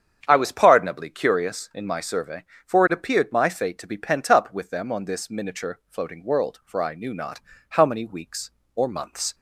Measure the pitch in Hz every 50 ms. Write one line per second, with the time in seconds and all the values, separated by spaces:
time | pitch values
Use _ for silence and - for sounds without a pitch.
0 | _ _ _ _ - - 147 139 127 - - - - 180 139 117 90 90 73 71
1 | 82 78 _ - - 123 98 90 87 92 98 - - - - 101 101 98 87 82
2 | - - 101 90 76 73 78 87 _ _ - - _ _ - 185 185 175 170 175
3 | - - 262 196 143 - - 117 131 170 180 - 104 92 87 - - 92 107 101
4 | - - 156 139 - - 123 113 - - 95 98 87 _ - 87 98 123 117 101
5 | 98 90 95 - - - 110 107 101 95 90 - - 87 90 _ _ _ _ -
6 | 87 82 87 82 90 110 147 139 101 - - _ _ _ - 95 85 80 76 85
7 | 107 131 110 85 78 69 - - _ _ - _ _ _ - - 160 139 117 110
8 | 117 110 95 82 82 _ - - - - _ _ _ _ _ 117 131 127 101 78
9 | 69 - _ - - - - _